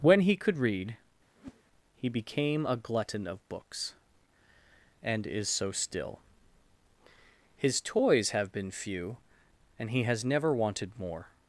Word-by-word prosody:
When 185 +6 +10
he 200 +2 +6
could 190 -1 +1
read, 110 -4 0 1.0
he 125 - -2
became 145 +6 0
a 125 - +1
glutton 110 -3 -3
of 85 - -9
books, - - -6 1.1
and 110 -2 -1
is 105 0 -3
so 95 -1 +1
still. - - -3 1.4
His 135 -2 +3
toys 220 - +5
have 100 -2 0
been 95 -2 -5
few, 95 +2 -6 0.6
and 115 -1 -6
he 125 0 +3
has 120 -1 +1
never 150 +3 +3
wanted 105 -4 -1
more. 85 -4 -8
115 Hz, 130 wpm, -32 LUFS, 100-140 Hz, 1.4 s, When